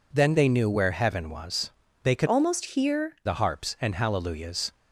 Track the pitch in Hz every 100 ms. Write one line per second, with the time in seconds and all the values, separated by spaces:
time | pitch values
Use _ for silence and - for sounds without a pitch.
0 | _ 143 147 151 139 123 110 104 95 90
1 | 117 92 80 - 85 - - _ _ _
2 | 131 127 151 254 330 349 - - 277 294
3 | 311 _ 208 - 104 76 - - 117 90
4 | 113 98 87 78 82 87 - _ _